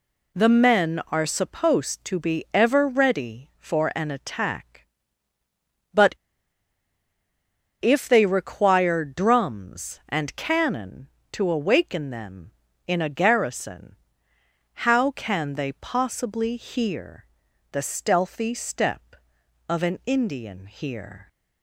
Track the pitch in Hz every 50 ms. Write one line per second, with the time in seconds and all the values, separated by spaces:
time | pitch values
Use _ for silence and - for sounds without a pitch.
0 | _ _ _ _ _ _ _ 180 214 226 233 233 240 247 240 202 170 160 165 165
1 | - - 156 156 156 156 - - 185 - - - - 330 285 165 131 - - _
2 | _ - 190 175 151 170 160 160 - _ - 196 220 233 247 285 285 277 247 269
3 | 269 269 226 147 123 117 110 123 139 _ _ _ _ - 170 156 156 147 - -
4 | 156 151 143 135 _ - - - 214 170 113 - - _ _ - _ _ _ _
5 | _ _ _ _ _ _ _ _ _ _ _ _ _ _ _ _ _ _ - 202
6 | 202 196 - _ _ _ _ _ _ _ _ _ _ _ _ _ _ _ _ _
7 | _ _ _ _ _ _ _ _ _ _ _ _ _ _ _ _ - 220 277 277
8 | - - 254 220 214 185 190 190 - - - - 214 196 185 185 185 175 170 165
9 | 156 143 131 - 185 220 240 247 202 143 113 101 92 90 - - - - - -
10 | _ - - 156 151 139 _ - - - 320 330 330 285 180 117 98 92 - 143
11 | 139 _ _ _ _ _ - - 202 175 170 151 143 175 233 339 349 _ - 165
12 | 147 135 123 113 110 98 95 95 85 104 _ _ _ _ _ _ _ - 180 170
13 | 165 147 139 - 175 214 240 226 165 123 - - - 107 92 - - - - _
14 | _ _ _ _ _ _ _ _ _ _ _ _ _ _ _ - - 233 233 240
15 | 262 285 269 - - - 208 170 151 143 143 147 143 139 135 _ - - - 247
16 | 262 240 - - 254 214 - 226 226 226 240 233 - - - 254 233 214 170 110
17 | 87 85 80 - _ _ _ _ _ _ _ _ _ _ - 143 139 - - -
18 | _ 220 190 175 185 - - - 226 226 240 - - - - - 220 143 82 -
19 | _ _ - _ _ _ _ _ _ _ _ _ _ - 170 165 175 175 190 -
20 | _ - 269 269 247 202 147 127 113 104 92 90 95 101 - - - 139 123 110
21 | 90 - - - - _ _ _ _ _ _ _